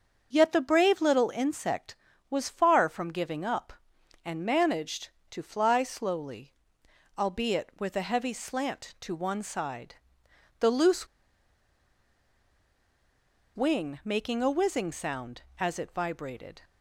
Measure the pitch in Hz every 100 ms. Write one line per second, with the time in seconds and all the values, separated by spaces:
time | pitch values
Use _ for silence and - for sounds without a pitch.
0 | _ _ _ 277 320 330 262 320 381 392
1 | 311 262 233 - 269 - 180 104 - -
2 | _ _ _ 277 - - 339 311 160 -
3 | 170 165 165 151 196 240 - - _ _
4 | _ _ 170 160 190 294 349 170 156 -
5 | - _ _ - - 214 214 247 262 -
6 | 208 170 143 113 - _ _ _ _ _
7 | _ - 196 185 233 180 - _ 196 196
8 | 180 240 254 214 - 254 277 - - -
9 | - 165 185 202 202 185 147 120 123 -
10 | _ _ _ _ _ _ 226 254 339 339
11 | - _ _ _ _ _ _ _ _ _
12 | _ _ _ _ _ _ _ _ _ _
13 | _ _ _ _ _ - 277 277 151 143
14 | 214 214 233 233 254 285 392 269 180 -
15 | 156 135 120 123 - - 180 170 147 -
16 | 175 165 139 123 - - - _